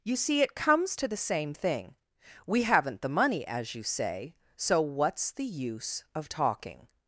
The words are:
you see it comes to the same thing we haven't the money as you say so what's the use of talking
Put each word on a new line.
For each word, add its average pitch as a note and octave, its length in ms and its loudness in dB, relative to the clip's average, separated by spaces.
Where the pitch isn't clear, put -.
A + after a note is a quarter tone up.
you A#3+ 120 -2
see C#4+ 260 2
it - 140 2
comes E4 400 4
to - 120 -2
the G#3 100 -4
same D3+ 360 -2
thing C#3+ 440 -2
we A#3 160 2
haven't D3+ 380 4
the C3+ 80 -2
money F#3+ 360 2
as A#2+ 300 -6
you A2+ 80 -8
say G#2 520 -4
so - 240 2
what's D3 540 0
the F3+ 340 -4
use - 380 -8
of D3+ 140 -6
talking G#2 600 -2